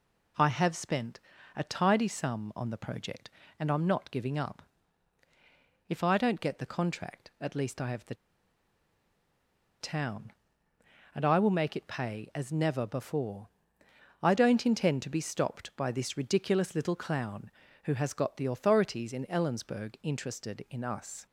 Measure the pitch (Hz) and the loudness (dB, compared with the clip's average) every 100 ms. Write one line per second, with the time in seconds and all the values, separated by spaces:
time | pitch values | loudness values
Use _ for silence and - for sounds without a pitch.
0 | _ _ _ - 147 123 175 165 - 147 | _ _ _ 2 4 6 2 0 -4 -4
1 | 117 - _ - - - - - 185 214 | -4 -12 _ -20 -14 -8 -8 2 4 4
2 | 220 - 139 113 107 - 120 110 - 120 | 2 -2 -4 -4 -6 -6 -6 -4 -6 -8
3 | - - - _ - _ 151 147 170 190 | -8 -10 -14 _ -20 _ 0 0 2 0
4 | - 135 123 147 143 - _ _ _ _ | -2 -6 -4 -4 -6 -8 _ _ _ _
5 | _ _ _ _ _ _ _ _ _ 170 | _ _ _ _ _ _ _ _ _ -2
6 | 175 196 247 233 151 - - - 175 - | 2 4 2 0 -4 -4 -6 0 0 -2
7 | - - - _ 143 143 135 - 127 120 | -10 -12 -20 _ -6 -4 -4 -4 -6 -6
8 | - - _ _ _ _ _ _ _ _ | -8 -14 _ _ _ _ _ _ _ _
9 | _ _ _ _ _ _ _ _ - 156 | _ _ _ _ _ _ _ _ -6 -2
10 | 139 107 110 _ _ _ _ _ _ - | -2 -4 -12 _ _ _ _ _ _ -20
11 | - - 151 165 214 180 156 - - - | -14 0 4 6 6 4 2 -2 -6 -4
12 | 120 107 110 147 131 156 160 131 113 135 | -4 -4 -6 -6 -2 2 2 2 -2 -4
13 | - 151 117 101 110 _ _ _ _ _ | -2 -2 -2 -6 -14 _ _ _ _ _
14 | - _ 165 202 240 240 240 220 175 139 | -20 _ 4 6 6 6 4 4 4 2
15 | 135 156 - - 143 - - - 135 120 | -2 -4 -4 -2 -2 -2 -18 -6 -2 -2
16 | 123 - 127 196 - 190 180 160 147 175 | -4 -6 2 0 4 0 2 -2 -2 -4
17 | - 147 113 101 - _ - - - 131 | -2 -2 -2 -6 -12 _ -20 -10 -4 0
18 | 143 - 139 - 131 123 202 214 185 117 | 0 0 -2 0 -4 2 4 4 4 -2
19 | 117 127 135 175 165 117 - 113 107 - | -6 -6 -2 0 0 -2 -6 -6 -8 -6
20 | 151 139 127 - 113 101 - 123 123 101 | -4 -4 -6 -8 -10 -10 -10 -8 -6 -6
21 | - - - | -8 -16 -16